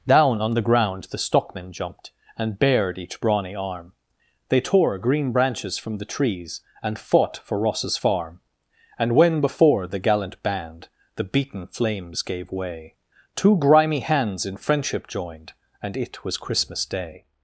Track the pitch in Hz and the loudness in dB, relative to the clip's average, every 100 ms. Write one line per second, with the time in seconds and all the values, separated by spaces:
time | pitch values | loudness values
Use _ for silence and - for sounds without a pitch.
0 | - 139 147 113 110 117 110 117 107 95 | 6 4 6 2 0 0 2 2 2 -4
1 | - - - 143 - 95 92 87 90 - | -10 -8 2 0 0 -14 -14 -8 -8 -10
2 | - _ _ - 110 104 139 123 95 90 | -20 _ _ -6 -4 2 2 4 0 -4
3 | 87 - 113 104 92 101 95 90 87 _ | -10 -4 0 0 -2 -6 -6 -6 -12 _
4 | _ _ _ _ _ 131 - 196 147 95 | _ _ _ _ _ 0 4 4 4 0
5 | 113 151 139 120 131 120 98 - 113 104 | 0 0 0 0 0 -2 -8 -8 -6 -8
6 | 104 - 135 92 85 - _ _ 113 107 | -8 -2 -2 -2 -8 -14 _ _ -8 -8
7 | - 165 117 - - 101 110 - - - | 2 2 2 -4 -4 0 0 -2 -6 -2
8 | 120 95 82 85 _ _ _ _ _ - | 0 0 -4 -14 _ _ _ _ _ -4
9 | 117 120 170 160 139 - 160 113 90 98 | 2 6 6 4 -2 6 6 6 -2 -2
10 | 107 107 95 - 104 98 80 82 - _ | 2 2 0 -4 -4 -4 -8 -14 -20 _
11 | _ - 98 135 135 98 90 - 113 104 | _ -8 -2 -2 -2 -8 -12 -2 -2 -2
12 | 87 85 - 90 90 95 92 82 80 _ | -8 -8 -6 -6 -6 -6 -6 -8 -14 _
13 | _ _ _ - 202 196 143 151 156 147 | _ _ _ 2 4 4 6 6 6 -2
14 | 113 151 113 92 101 95 - 147 139 101 | 0 0 0 -2 -6 -6 -2 0 0 -6
15 | - 104 87 80 82 - _ _ 104 113 | -6 -8 -8 -12 -18 -20 _ _ -8 -6
16 | 120 - 95 - - - - - - 95 | -8 -8 -8 -8 -4 -4 -4 -8 -6 -6
17 | 87 87 _ _ | -6 -12 _ _